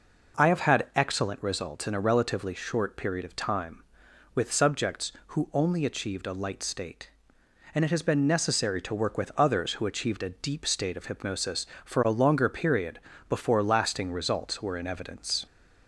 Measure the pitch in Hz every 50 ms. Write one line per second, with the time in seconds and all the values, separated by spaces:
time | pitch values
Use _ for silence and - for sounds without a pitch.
0 | _ _ _ _ _ _ - - 147 165 175 160 - 151 139 117 - - _ 139
1 | 139 - - - 123 98 101 - - 101 92 - 92 82 73 - - - 107 101
2 | 98 110 117 120 120 - - 98 101 95 90 - - - - 117 104 98 - -
3 | - 104 92 90 87 87 - - - - 107 95 85 82 76 - - _ _ -
4 | - - - - - _ _ 127 110 - - - 147 151 143 - 120 95 87 -
5 | - - - - - - - 156 - - - 143 151 175 175 170 151 123 - -
6 | - 113 95 92 - 98 92 95 98 98 98 - - - - - 92 80 - _
7 | - - _ _ _ _ _ _ _ _ _ _ - - - 151 160 147 170 156
8 | - - 151 143 139 143 165 165 - - 127 - - 107 95 90 - - 113 104
9 | 110 101 - - 101 - - - 143 143 120 92 82 - - - 113 101 - -
10 | - 120 104 - 98 92 92 - - 143 143 156 - - - - 104 92 85 90
11 | - - 101 - - 101 95 - - 98 85 - - - - - - - - 135
12 | 117 113 110 113 127 143 151 139 131 - - - - 165 139 104 87 82 - -
13 | - - - - - - - - - - 117 107 104 104 113 113 107 - - -
14 | 98 90 87 90 85 - 110 87 - - - - - 98 90 87 85 90 104 95
15 | - - - - - - - - - - _ _ _ _ _ _ -